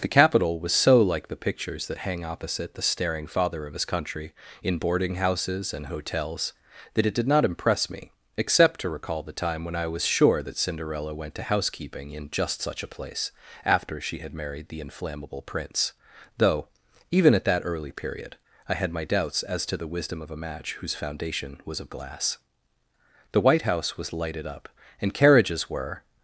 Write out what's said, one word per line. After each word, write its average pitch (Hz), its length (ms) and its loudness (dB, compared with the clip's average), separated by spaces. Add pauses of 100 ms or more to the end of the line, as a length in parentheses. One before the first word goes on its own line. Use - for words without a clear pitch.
The - 60 -2
Capitol 98 520 6
was 85 140 -2
so 127 260 8
like 90 280 2
the - 80 -8
pictures - 520 -6
that - 120 -6
hang 90 260 -4
opposite 82 480 -6
the - 80 -8
staring 80 460 -2
Father 85 400 0
of 76 60 -10
his - 120 -4
Country, 80 480 -4 (300)
in 92 160 2
boarding 90 360 2
houses 92 580 0
and 76 120 -8
hotels, 78 680 -6 (420)
that 110 100 4
it 104 80 2
did 120 140 0
not 143 180 6
impress 101 420 2
me, - 240 -12 (240)
except - 440 4
to 92 100 -2
recall 78 320 -4
the 80 100 -10
time 82 320 -2
when 85 120 -4
I 85 100 0
was 82 180 -2
sure 98 380 6
that 71 160 -8
Cinderella 78 560 -4
went 78 220 -8
to - 80 -6
housekeeping 73 720 -4
in 76 180 -8
just - 320 -2
such - 200 -6
a - 80 -10
place, - 440 -8 (320)
after 85 340 2
she 76 200 -6
had 78 140 -10
married 76 360 -8
the 78 100 -8
inflammable 71 600 -8
Prince; - 500 -4 (460)
though, 82 320 2 (420)
even 170 220 8
at 95 100 4
that 90 220 2
early 78 260 -4
period, - 460 -8 (320)
I 95 60 2
had 85 180 -2
my 82 100 -4
doubts 82 400 0
as 92 220 -4
to - 100 -4
the 80 120 -6
wisdom 82 340 -6
of 78 100 -10
a 78 60 -8
match 78 380 -8
whose - 200 -6
foundation 73 680 -6
was - 160 -6
of 73 80 -12
glass. 67 480 -6 (960)
The 101 80 6
White 139 220 6
House 90 340 -2
was 85 160 -8
lighted 80 320 -4
up, - 240 -10 (320)
and 101 120 0
carriages 127 560 6
were 76 340 -6 (200)